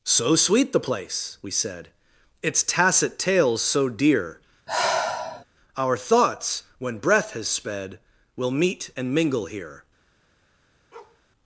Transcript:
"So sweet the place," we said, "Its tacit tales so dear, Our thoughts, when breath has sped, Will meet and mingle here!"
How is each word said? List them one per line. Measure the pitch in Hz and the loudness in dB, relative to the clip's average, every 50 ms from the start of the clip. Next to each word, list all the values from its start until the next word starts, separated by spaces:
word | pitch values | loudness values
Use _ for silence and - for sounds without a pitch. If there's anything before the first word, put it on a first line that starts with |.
| _ | _
"So | - - - 117 127 160 | 2 2 2 4 4 4
sweet | 156 - 165 190 247 277 - - | 4 4 4 4 4 4 4 0
the | 156 | 0
place," | - - 120 101 90 - - - - - - _ - | 0 0 -4 -4 -4 -8 -8 -8 -8 -10 -14 _ -12
we | 101 | -6
said, | - - - 104 90 85 82 - _ _ _ _ _ _ _ _ _ _ | -4 -4 -4 -4 -8 -12 -16 -18 _ _ _ _ _ _ _ _ _ _
"Its | - 165 135 - - | -6 -2 0 0 -2
tacit | - - 165 175 185 - - 160 127 - - | 0 0 2 2 4 4 2 0 0 -2 -4
tales | - 180 196 185 151 123 113 110 | -2 2 4 4 4 4 2 0
so | - - - 143 139 | -2 0 0 0 0
dear, | 131 120 107 139 151 143 110 87 82 - - _ _ _ _ _ - - - - - - - - - - - - - - - - _ _ _ _ _ _ | 0 0 2 4 4 4 4 0 -4 -10 -16 _ _ _ _ _ -6 -2 0 0 0 0 0 -2 -4 -6 -6 -8 -10 -12 -16 -20 _ _ _ _ _ _
Our | - 131 131 127 | -2 0 0 0
thoughts, | 120 - - 226 240 226 139 107 - - - - - - _ _ | -2 2 2 4 4 4 4 0 -4 -8 -8 -8 -8 -10 _ _
when | _ 127 127 117 107 | _ -8 -6 -6 -2
breath | - 160 208 214 - - | 2 4 4 4 2 -2
has | - 120 104 - | -8 -8 -6 -4
sped, | - - - 110 104 98 95 95 98 - _ _ _ _ _ _ _ | -6 -4 -6 -6 -6 -6 -8 -10 -12 -16 _ _ _ _ _ _ _
Will | - 127 127 | -4 -2 -2
meet | 131 143 175 185 - - - - _ | 2 2 2 0 0 -4 -12 -12 _
and | 135 127 127 135 | -8 -6 -2 0
mingle | 160 165 151 131 120 98 | 0 2 2 0 -2 -4
here!" | 90 104 98 87 78 69 69 _ _ _ _ _ _ _ _ _ _ _ _ _ _ _ _ _ _ _ _ _ _ - 453 - _ _ _ _ _ _ _ _ | -6 -8 -10 -10 -12 -16 -20 _ _ _ _ _ _ _ _ _ _ _ _ _ _ _ _ _ _ _ _ _ _ -20 -20 -20 _ _ _ _ _ _ _ _